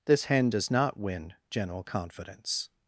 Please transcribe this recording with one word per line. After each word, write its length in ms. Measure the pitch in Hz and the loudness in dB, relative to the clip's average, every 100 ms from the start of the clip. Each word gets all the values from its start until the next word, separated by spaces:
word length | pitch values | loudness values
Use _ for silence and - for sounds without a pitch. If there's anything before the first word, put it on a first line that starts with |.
This 200 | - 147 | 6 4
hen 240 | - 139 123 | 6 4 4
does 240 | 107 - | 2 2
not 260 | 127 139 - | 2 2 -2
win 380 | 101 90 80 - _ | -6 -4 -8 -16 _
general 320 | 117 92 90 | -4 -4 -6
confidence. 840 | - 101 85 - 87 - - - - _ | -6 -6 -6 -12 -14 -12 -8 -8 -8 _